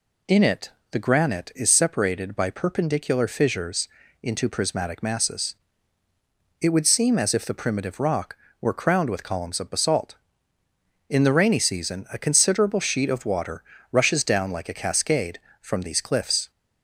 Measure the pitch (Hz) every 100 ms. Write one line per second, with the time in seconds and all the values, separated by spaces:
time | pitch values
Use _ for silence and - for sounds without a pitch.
0 | _ _ - 196 160 92 - _ _ 113
1 | 113 135 156 90 - - 110 - 165 -
2 | 98 90 95 104 95 - 180 - 165 147
3 | - 127 117 - 143 101 85 - - _
4 | _ _ 123 110 117 - 95 95 87 85
5 | 110 113 - - - - _ _ _ _
6 | _ _ _ _ _ _ 165 160 151 -
7 | 240 214 107 113 - 110 - 104 95 -
8 | 143 127 90 - _ _ 117 - - 185
9 | 143 95 - 92 87 - 90 95 160 156
10 | - - _ _ _ _ _ _ _ _
11 | _ 139 139 143 214 160 - 92 82 92
12 | 95 - - 151 - - 208 202 - 135
13 | 135 131 117 92 82 82 _ - _ 123
14 | - 151 - 101 95 85 - 95 95 -
15 | - 151 87 - _ _ - 95 85 78
16 | - 127 - - - _ _ _